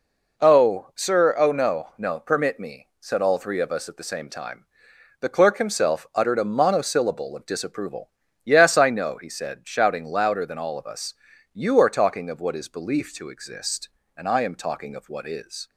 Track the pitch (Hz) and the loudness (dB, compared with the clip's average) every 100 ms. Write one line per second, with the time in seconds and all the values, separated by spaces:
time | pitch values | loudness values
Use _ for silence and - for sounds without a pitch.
0 | _ _ _ _ 156 143 120 95 - - | _ _ _ _ 8 8 6 2 -10 -8
1 | - 185 165 - 151 143 123 82 - - | 0 4 4 4 2 2 0 0 -6 -6
2 | 101 80 - 151 143 - 87 65 _ _ | -4 -4 0 0 0 -4 -14 -14 _ _
3 | - 107 95 90 104 95 82 80 - - | -4 0 2 0 -2 -4 -2 -4 -8 -14
4 | 80 87 73 - 62 - _ _ _ _ | -10 -10 -10 -12 -12 -14 _ _ _ _
5 | _ _ 127 - 190 202 214 - 87 80 | _ _ -4 4 4 4 -6 0 0 0
6 | - - 113 120 104 117 165 190 - 147 | -2 -2 0 0 -2 2 2 2 0 0
7 | 117 82 67 73 - 92 92 - 95 69 | -2 -4 -10 -12 -8 -8 -6 -8 -8 -10
8 | - _ _ _ - 151 165 - 135 110 | -14 _ _ _ 2 6 6 6 4 2
9 | 82 65 80 - 73 69 - - 107 90 | -4 -6 -14 -10 -10 -10 -8 0 0 0
10 | 80 92 107 98 82 80 82 73 55 57 | -4 -2 0 0 -4 -6 -6 -8 -10 -12
11 | - _ _ - _ 101 180 262 120 - | -14 _ _ -20 _ -8 0 4 4 4
12 | 98 92 87 80 87 80 73 87 85 143 | 0 0 -10 -6 -4 -6 -10 -10 -4 -4
13 | - - 73 64 - - - - - _ | -4 -14 -14 -14 -16 -10 -8 -8 -10 _
14 | _ - 90 123 107 82 87 73 73 67 | _ -8 -2 0 -2 -6 -8 -8 -10 -14
15 | _ 73 69 80 - - - | _ -12 -10 -10 -12 -18 -18